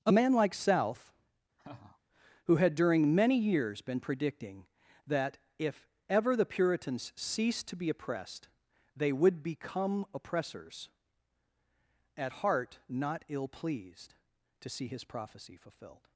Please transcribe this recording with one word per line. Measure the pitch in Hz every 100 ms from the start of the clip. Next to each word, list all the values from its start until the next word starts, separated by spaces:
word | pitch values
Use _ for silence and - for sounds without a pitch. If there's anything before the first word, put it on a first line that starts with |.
A | -
man | 202 254
like | 247 208
South, | - - 180 110 120 - _ _ _ _ _ - - - _ _ _ _ _ -
who | 160
had | 180 151
during | 175 165 147 170
many | 233 262
years | 208 170 113 104
been | - 127
predicting | - 131 147 - 107 98 - _ _ _ -
that, | 143 135 - _ _
if | 151 - _ _ _
ever | 196 233 247
the | 202
Puritans | - 180 175 - 120 - -
ceased | - - 226 220 -
to | 175
be | 165
oppressed, | 147 - 110 90 - - _ _ _ _ 127
they | 147
would | 135 180 170
become | 156 156 - 185 196 202 196
oppressors, | 180 - 170 - 92 82 - - _ _ _ _ _ _ _ _ _ _ _ _ -
at | 131
heart | - 208 147 120 - -
not | 127 143 160 -
ill | 143 135
pleased | - 165 135 92 - - _ _ _ _ _
to | 123
see | - 123
his | 127
prophecy | - 123 107 - - 92
fulfilled. | - _ 98 - _